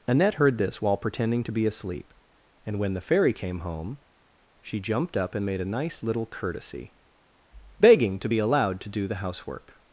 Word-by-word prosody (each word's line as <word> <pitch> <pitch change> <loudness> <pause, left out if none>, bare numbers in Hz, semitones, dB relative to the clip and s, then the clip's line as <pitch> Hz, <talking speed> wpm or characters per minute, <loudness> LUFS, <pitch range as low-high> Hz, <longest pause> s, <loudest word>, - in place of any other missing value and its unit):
Annette 180 +12 +4
heard 140 -5 +4
this 100 -4 -2
while 100 -2 +2
pretending 115 +2 -1
to 115 - -7
be 110 0 0
asleep, 105 -4 -5 0.5
and 105 -1 -5
when 100 -2 -1
the 95 - -5
fairy - - +3
came 90 -1 -7
home, 85 - -8 0.6
she 110 - -6
jumped 115 - -2
up 95 -1 -3
and 100 -1 -2
made 95 -1 -3
a - - -4
nice 135 - -5
little 115 0 -2
courtesy, - - -8 0.9
begging 115 - +8
to 110 - -4
be 115 0 +1
allowed 105 -5 +2
to - - -10
do 100 -1 -3
the 110 - -5
housework. 95 -1 -9
105 Hz, 185 wpm, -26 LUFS, 95-115 Hz, 0.9 s, begging